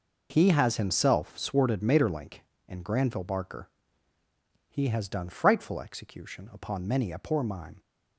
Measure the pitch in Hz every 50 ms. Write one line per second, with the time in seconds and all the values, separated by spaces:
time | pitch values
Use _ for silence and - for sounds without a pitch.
0 | _ _ _ _ _ _ - 156 180 196 165 143 127 120 - - 107 95 - -
1 | - 139 123 78 80 - - - - - - 139 131 120 113 90 101 110 139 156
2 | 135 101 80 76 73 - - - _ _ _ _ _ _ 92 90 87 - 107 127
3 | 135 123 - 101 90 98 98 95 92 _ - 58 - _ _ _ _ _ _ _
4 | _ _ _ _ _ _ _ _ _ _ _ _ _ _ _ 139 139 123 110 113
5 | 101 95 - 95 87 90 - - - 185 226 - - - 98 76 67 - - -
6 | - - - - 82 - - - 95 110 101 101 - - 101 95 90 101 123 135
7 | 120 90 82 80 - - 156 151 127 107 98 92 85 80 80 - _ _ _ _
8 | _ _ _